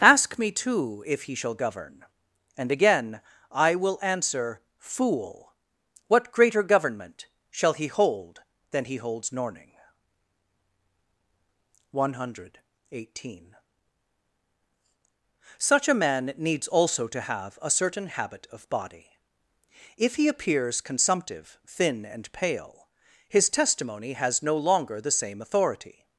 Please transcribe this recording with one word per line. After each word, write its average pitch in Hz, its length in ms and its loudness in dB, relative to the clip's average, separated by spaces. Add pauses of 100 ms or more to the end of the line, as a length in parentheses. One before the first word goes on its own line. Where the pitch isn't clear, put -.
Ask 269 380 6
me 220 120 0
too 139 520 -2
if 143 200 -4
he 139 100 -10
shall 117 200 -4
govern; 98 520 -6 (500)
and 127 160 -2
again 139 480 2 (320)
I 165 240 4
will 185 260 -2
answer, 139 600 -4 (160)
Fool, 147 760 -4 (560)
what 233 240 4
greater 220 300 4
government 135 640 0 (240)
shall 165 240 2
he 151 140 -4
hold 104 520 0 (300)
than 135 160 -2
he 131 100 -8
holds 113 340 -6
norning? 110 420 -8 (2250)
One 135 240 -2
hundred 113 460 -12 (300)
eighteen 104 680 -14 (2000)
Such - 280 4
a 294 80 4
man 139 440 2
needs 156 280 -2
also 165 420 2
to 127 120 -8
have 101 400 -8
a 156 100 -6
certain 185 360 -2
habit 104 440 -8
of - 200 -18
body. 92 380 -6 (880)
If 240 180 0
he 302 120 4
appears 143 520 0
consumptive, 131 840 -4
thin 123 400 0
and 107 260 -14
pale, 127 560 -6 (400)
his 202 220 4
testimony 123 640 -2
has 127 280 -2
no 151 140 2
longer 147 460 0
the 143 100 -2
same 101 300 -4
authority. 143 640 -2 (140)